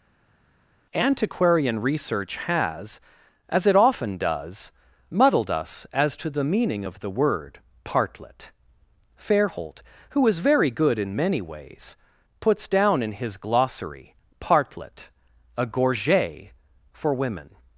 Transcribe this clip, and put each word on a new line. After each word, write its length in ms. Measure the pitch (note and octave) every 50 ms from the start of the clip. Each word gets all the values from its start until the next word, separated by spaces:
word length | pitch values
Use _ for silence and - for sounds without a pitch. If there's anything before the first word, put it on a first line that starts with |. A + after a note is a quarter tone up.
| _ _ _ _ _ _ _ _ _ _ _ _ _ _ _ _ _ _ -
Antiquarian 840 | D#3+ F#3 C4+ C#4 - - - - - F3+ F3 E3+ E3 C#3+ B2 A2+ A2
research 560 | G#2+ C3 D3+ D3+ - - A#2 G2+ G2 - -
has, 640 | - - - F3 E3 A#2 F2 D#2+ D#2 F#2+ G#2+ - - _ _ _ _ _ _ _ _ _
as 200 | - - F3+ F3
it 100 | G#3 F3+
often 400 | G3 A3 B3 - - C3+ G#2 F#2+
does, 540 | F2 F#2 E2+ D#2+ D2 C#2+ E2+ F#2 - - - _ _ _ _ _ _ _ _
muddled 400 | E3+ F#3+ B3+ C#4 G3+ C3+ G#2+ -
us 360 | F2 D#2+ D#2+ - - - - -
as 240 | - C3 D3 D3+ -
to 140 | - - D#3+
the 140 | C#3 D3 C3+
meaning 400 | C#3+ F3+ A3+ A#3+ F3+ A2 G#2
of 180 | G2 F#2 F#2 -
the 100 | - G2+
word 500 | F#2+ A2+ C#3+ D3 G#2+ E2 C#2+ C#2+ - - _ _ _ _ _
'partlet.' 680 | - - C3+ A2 - - - - - - - - - _ _ _ _ _ _ _ _ _ _ _ _ _
Fairholt, 640 | _ - - G#3 G3+ G#3 F#3+ - - E2 D#2 - - - - - - - _
who 160 | - C#4+ C4
is 140 | A3+ F#3+ E3
very 300 | F3 C#4 D4+ C#4 F#3 C3+
good 280 | A#2 - D#3 C#3+ A#2+ G#2+
in 180 | G2+ G2 G2
many 240 | A#2 D#3+ G3 F#3+ A#2+
ways, 560 | F2+ D#2 D#2 D2+ C#2 C2 - - - - - _ _ _ _ _ _ _ _ _
puts 280 | - A3 G#3 - - -
down 340 | F#3+ F#3+ G3+ G#3 F#3 C#3
in 100 | A#2 G#2+
his 260 | G2+ F#2 A#2+ A2+ F#2+ -
glossary, 760 | - G#2+ A#2 A#2+ C3 B2+ - - G2+ D#2 C#2+ C2+ C2 _ _ _ _ _ _ _
'Partlet: 680 | - - F3+ D3+ C3+ - - - D2+ - _ - - - _ _ _ _ _ _ _ _ _
A 80 | - B2+
gorget 880 | A#2 - B2+ B2+ B2+ B2+ G#2 - C#3+ F#3 F3+ A#2 E2+ D2+ D2 - - - _ _ _ _ _ _ _
for 220 | _ - - D#3 C#3
women.' 420 | B2+ C3+ B2+ G#2 E2 C#2+ C#2 - _ _ _ _